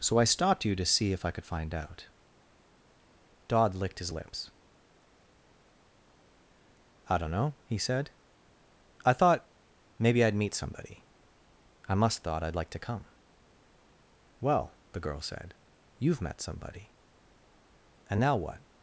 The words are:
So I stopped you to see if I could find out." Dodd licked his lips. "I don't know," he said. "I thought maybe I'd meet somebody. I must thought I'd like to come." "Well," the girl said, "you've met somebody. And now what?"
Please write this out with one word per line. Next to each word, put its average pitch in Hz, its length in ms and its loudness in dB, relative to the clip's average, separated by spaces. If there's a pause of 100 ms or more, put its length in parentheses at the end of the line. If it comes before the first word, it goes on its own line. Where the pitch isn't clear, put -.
So - 160 2
I 117 80 6
stopped 180 400 2
you 104 100 2
to 90 100 -2
see 98 280 2
if 92 100 -4
I 85 80 0
could - 140 -12
find 80 280 -6
out." - 360 -10 (1400)
Dodd 113 280 4
licked 92 240 -4
his 87 120 -6
lips. - 420 -10 (2500)
"I 90 100 2
don't 80 140 -2
know," 127 240 -2 (100)
he 110 140 -4
said. 131 320 -2 (960)
"I 127 80 6
thought 170 360 4 (500)
maybe 120 240 6
I'd 107 120 4
meet 104 200 0
somebody. - 500 -10 (800)
I 98 60 0
must 110 300 2
thought 80 200 -4
I'd 80 120 -4
like 82 160 -4
to - 80 -10
come." 117 260 -8 (1300)
"Well," 123 340 0 (200)
the 95 60 -8
girl 73 220 -6
said, - 320 -12 (460)
"you've 156 220 0
met 82 200 -6
somebody. - 500 -12 (1160)
And 104 120 2
now 135 180 4
what?" - 260 -6 (200)